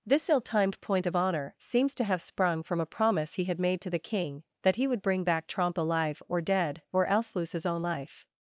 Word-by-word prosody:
This 280 - +2
ill 285 -4 +5
timed 200 -4 +1
point 190 -2 0
of 180 - -1
honor 175 -6 0
seems 265 +3 +1
to 250 - 0
have 185 -5 0
sprung 175 -4 0
from 175 +1 -2
a 165 - -1
promise 185 -7 +1
he 180 - 0
had 180 -1 -2
made 180 0 +1
to 190 - -3
the 170 -1 -1
king 165 -6 -4 0.2
that 190 0 +5
he 260 +4 +1
would 245 -6 -1
bring 190 -2 +1
back 165 -2 +1
Tromp 175 -1 -1
alive 160 -2 0
or 175 -1 0
dead, 170 -4 0
or 185 0 +3
else 220 +3 +1
lose 170 -3 -2
his 170 +1 -2
own 170 -1 -1
life. 170 -5 -5
180 Hz, 240 wpm, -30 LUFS, 165-200 Hz, 0.2 s, ill